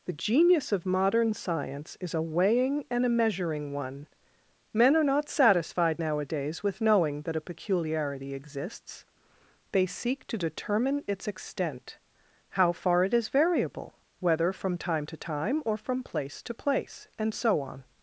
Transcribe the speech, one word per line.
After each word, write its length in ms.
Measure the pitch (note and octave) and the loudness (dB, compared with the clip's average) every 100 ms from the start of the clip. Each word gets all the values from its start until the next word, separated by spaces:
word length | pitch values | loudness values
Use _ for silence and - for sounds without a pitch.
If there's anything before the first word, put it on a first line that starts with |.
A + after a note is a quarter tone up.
The 80 | - | -6
genius 580 | D3+ - B3 F4 E4+ - | -6 0 4 6 4 2
of 140 | F#3+ | -2
modern 480 | F#3 F#3 F#3+ A3+ A3+ | 0 2 2 2 0
science 600 | G#3 - E3 C#3 C#3 D3+ - | 0 -2 -2 -2 -6 -10 -8
is 160 | F3+ | -4
a 80 | E3 | -2
weighing 640 | E3 D#3 F#3+ A#3+ C4 C#4+ - | 0 2 4 4 2 -2 -2
and 160 | A#3+ | -2
a 40 | B3 | 2
measuring 640 | A#3 A3+ F3+ E3+ D3+ D3 | 2 0 0 -2 -2 -4
one. 360 | C#3+ C3 C#3 D3 _ _ _ _ _ _ | -4 -6 -8 -14 _ _ _ _ _ _
Men 220 | G#3+ B3 | 2 4
are 80 | D#4 | 4
not 260 | D4 C#4 D4+ | 2 0 -2
satisfied 720 | - B3 F3+ D#3+ - E3+ D#3+ | 4 4 4 0 0 0 0
nowadays 640 | D#3+ D3+ C#3+ D3+ C#3 E3 | -2 -2 -2 -2 -4 -2
with 180 | G3+ F#3+ | -4 0
knowing 420 | A3 G#3 D#3 D3 | 2 4 4 -2
that 120 | D3+ | -4
a 60 | D#3+ | -4
peculiarity 920 | - E3+ - F#3 D#3+ D#3 D3 C#3 C#3 | -6 -10 -2 0 0 -2 -2 -4 -6
exists; 720 | C#3 C#3 C#3 F3 - - - - _ _ _ _ _ _ | -8 -6 -6 -6 -8 -16 -20 -20 _ _ _ _ _ _
they 140 | F#3+ F#3 | 0 0
seek 380 | - A#3+ C4+ - | 0 -2 -2 -4
to 80 | G#3 | -2
determine 680 | E3 - - G#3 C4 C#4+ C4+ | -2 -4 -2 0 2 0 -2
its 180 | G3 - | -4 -4
extent, 720 | G3 - - E3+ C3 - - _ _ _ _ _ | -8 -10 -2 -2 -2 -14 -20 _ _ _ _ _
how 200 | - F3 | 2 2
far 320 | F3 F#3 F3 | 2 2 2
it 100 | F#3+ | 4
is 140 | A#3 G#3+ | 2 2
variable, 680 | C4+ E4 E4 D#3+ - - _ _ _ | 2 4 2 0 -4 -12 _ _ _
whether 320 | F3 D#3+ E3 | 0 2 2
from 260 | F#3+ F#3+ F3 | 0 -2 -2
time 260 | - D#3 | 0 -2
to 120 | D3 D3+ | -2 -8
time 460 | - D3+ E3+ D4+ | -6 -2 0 0
or 120 | A3+ G#3+ | 0 -2
from 280 | - B3+ | -2 -4
place 380 | - D#3+ C#3 - | -2 -4 -4 -10
to 120 | - | -10
place, 540 | A3+ - A#3 - - - - | -4 0 0 -2 -16 -18 -4
and 160 | A3 | -4
so 260 | - A#3 E3+ | 0 0 0
on. 220 | C3+ C#3 - _ | -2 -10 -16 _